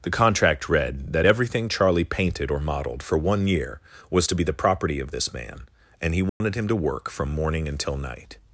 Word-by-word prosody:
The - - -4
contract - - +4
read 65 +3 -1
that 80 0 +4
everything 115 0 +3
Charlie 90 -5 +3
painted 90 0 -2
or 70 - -1
modeled 70 -1 -4
for - - 0
one 100 +5 +1
year 90 -5 -1 0.3
was 90 0 +4
to - - 0
be 90 - +1
the - - -1
property 70 -2 +1
of 65 - -8
this - - -2
man - - -11 0.4
and 85 -1 -1
he 90 - +1
wanted 100 +2 -2
him 105 0 -3
to 115 - +1
work 105 - -3
from 70 +1 -5
morning 80 +1 -2
until 70 0 -4
night. 70 -3 -10
85 Hz, 210 wpm, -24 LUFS, 70-95 Hz, 0.4 s, contract